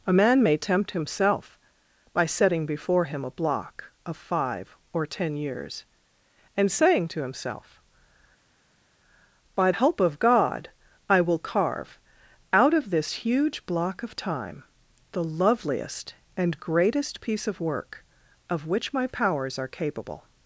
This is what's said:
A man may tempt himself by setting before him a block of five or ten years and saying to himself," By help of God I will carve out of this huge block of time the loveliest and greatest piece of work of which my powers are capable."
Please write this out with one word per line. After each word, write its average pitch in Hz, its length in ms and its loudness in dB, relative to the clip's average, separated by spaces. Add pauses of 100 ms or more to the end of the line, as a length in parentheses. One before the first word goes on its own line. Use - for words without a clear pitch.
A 185 60 4
man 226 280 6
may 156 160 4
tempt 190 340 0
himself 180 680 -2 (520)
by 175 140 2
setting 165 400 2
before 170 380 0
him 143 200 -6
a 131 60 -6
block - 640 -4 (120)
of 165 140 -8
five 127 580 -4 (160)
or 160 140 -2
ten 151 300 -4
years - 500 -6 (720)
and 202 140 2
saying 311 380 4
to 160 120 -6
himself," - 640 -10 (1700)
By 185 160 4
help 247 320 2
of 156 180 2
God 226 500 2 (380)
I 185 140 4
will 170 160 2
carve - 600 -4 (540)
out 254 220 6
of 277 160 0
this 160 340 -2
huge 277 420 0
block 175 360 -2
of - 120 -10
time 139 500 -6 (480)
the 180 120 -2
loveliest 165 920 -2 (200)
and 175 240 0
greatest 190 640 0
piece 214 260 -4
of 185 140 -6
work 151 420 -6 (460)
of 156 160 -4
which 190 260 -2
my 254 160 -2
powers 151 500 -2
are 131 100 -4
capable." 123 580 -8 (200)